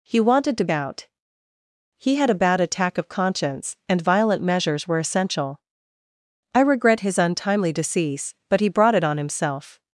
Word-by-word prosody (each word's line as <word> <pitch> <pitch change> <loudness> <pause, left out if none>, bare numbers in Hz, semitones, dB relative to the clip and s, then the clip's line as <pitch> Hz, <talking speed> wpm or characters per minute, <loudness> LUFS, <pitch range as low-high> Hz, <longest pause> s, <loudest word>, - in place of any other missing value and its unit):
He 235 - 0
wanted 260 +3 +3
to 205 - 0
out 145 -4 -4 0.9
he 270 +1 0
had 280 -3 +2
a - - +4
bad 185 0 +2
attack 180 +1 -1
of 175 -1 -3
conscience, 185 -8 -3
and 180 -2 +1
violent 190 +2 +2
measures 180 -4 -1
were 165 -2 -1
essential. 160 -5 -2 1.0
I 250 - +5
regret 245 -5 +4
his 195 -2 -3
untimely 180 +1 +1
decease, 155 -2 -3 0.2
but 195 0 +3
he 210 - +2
brought 215 +4 +4
it 185 -4 +2
on 150 -1 0
himself. 145 -1 -5
180 Hz, 165 wpm, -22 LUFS, 160-210 Hz, 1.0 s, I